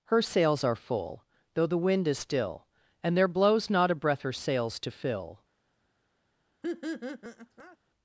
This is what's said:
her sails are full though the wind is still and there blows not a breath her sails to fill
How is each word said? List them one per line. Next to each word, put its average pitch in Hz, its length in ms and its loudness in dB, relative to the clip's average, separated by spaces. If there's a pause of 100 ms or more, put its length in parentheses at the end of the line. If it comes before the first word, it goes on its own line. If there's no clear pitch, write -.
her 226 160 4
sails 160 420 2
are 123 120 2
full - 480 -6 (300)
though 165 140 2
the 170 100 0
wind 185 300 2
is 143 120 0
still 107 500 -4 (360)
and 170 140 0
there 190 100 6
blows 202 420 2
not 180 220 4
a 175 40 2
breath 143 280 0
her 131 120 -4
sails 120 480 -2
to 123 100 -8
fill 95 480 -6 (2750)